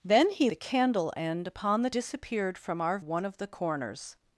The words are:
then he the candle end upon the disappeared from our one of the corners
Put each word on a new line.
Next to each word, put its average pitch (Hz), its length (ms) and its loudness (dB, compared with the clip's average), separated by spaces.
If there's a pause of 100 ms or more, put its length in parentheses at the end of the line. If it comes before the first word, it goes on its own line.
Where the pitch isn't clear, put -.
then 233 260 6
he 320 200 4
the 180 80 2
candle 247 600 0
end 165 300 -4
upon 208 360 0
the 254 80 0
disappeared 214 680 -4
from 170 240 -4
our 180 180 0
one 170 260 -4
of 196 120 -6
the 202 100 -6
corners 147 680 -6 (200)